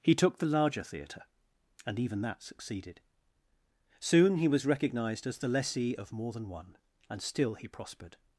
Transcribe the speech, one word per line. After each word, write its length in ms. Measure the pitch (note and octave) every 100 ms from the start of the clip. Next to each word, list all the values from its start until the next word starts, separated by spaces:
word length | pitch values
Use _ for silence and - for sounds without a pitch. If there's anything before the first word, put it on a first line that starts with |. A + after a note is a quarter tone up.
He 140 | -
took 220 | D#3+ F3+ -
the 80 |
larger 380 | D#3+ D3+ D3+ A2+
theatre, 400 | - D#2+ C#2+ - - _ _ _ _ -
and 140 | - G#2+
even 220 | B2 G#2
that 200 | A2+ -
succeeded. 600 | - - - G2+ F2 - _ _ _ _ _ _ _ _ _ _
Soon 380 | - E3+ F#3+ F3+
he 100 | D#3+
was 180 | C#3
recognised 600 | C3+ C#3+ C#3 A#2+ A2+ A2 B2+
as 100 | -
the 100 | B2+
lessee 480 | C3+ C3 C3 A#2+
of 180 | B2 G2+
more 200 | A2 A#2
than 160 | A2+ G#2+
one, 300 | E2+ F2+ - _ _ _
and 120 | G#2
still 340 | - - B2+ G#2+
he 120 | G#2+
prospered. 480 | - G2+ - F2 - _